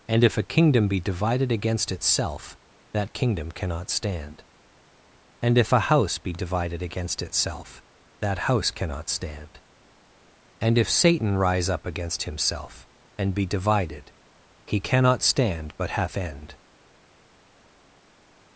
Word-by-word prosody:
And 115 +1 +3
if 115 - +5
a 110 - +1
kingdom 145 -10 +4
be 100 -1 0
divided 110 +8 -1
against 115 -1 0
itself, 95 - 0 0.4
that 105 0 -3
kingdom 95 - -2
cannot 85 0 -6
stand. 80 -8 -4 1.0
And 120 +1 +3
if 120 - +4
a - - +6
house - - +3
be 90 - -7
divided 85 -1 -4
against 90 0 -4
itself, - - -3 0.4
that 100 -2 -2
house - - +1
cannot - - -7
stand. 75 0 -6 1.0
And 115 +2 +2
if 115 - +3
Satan 160 - +4
rise 90 -1 +1
up 90 - -3
against 85 -1 -4
himself, 75 -1 -3 0.3
and 100 -2 -2
be 100 -1 0
divided, 100 -1 -1 0.5
he 105 - -1
cannot 125 +4 +3
stand, 85 - +2
but - - -4
hath - - -3
end. 75 -6 -8
95 Hz, 130 wpm, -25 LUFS, 85-115 Hz, 1.0 s, a